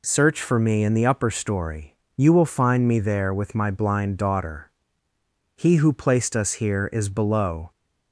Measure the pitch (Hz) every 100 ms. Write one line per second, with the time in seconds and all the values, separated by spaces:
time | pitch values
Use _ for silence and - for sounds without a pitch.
0 | - - 151 151 - 120 110 107 104 110
1 | 120 135 117 - - 98 80 78 76 _
2 | _ - 143 175 160 - 123 123 120 117
3 | 104 101 95 95 101 110 104 98 104 101
4 | 101 95 101 95 82 78 - _ _ _
5 | _ _ _ _ _ _ 165 170 156 135
6 | 139 127 - 113 101 - 107 98 101 113
7 | 101 98 104 107 95 82 82 _ _ _
8 | _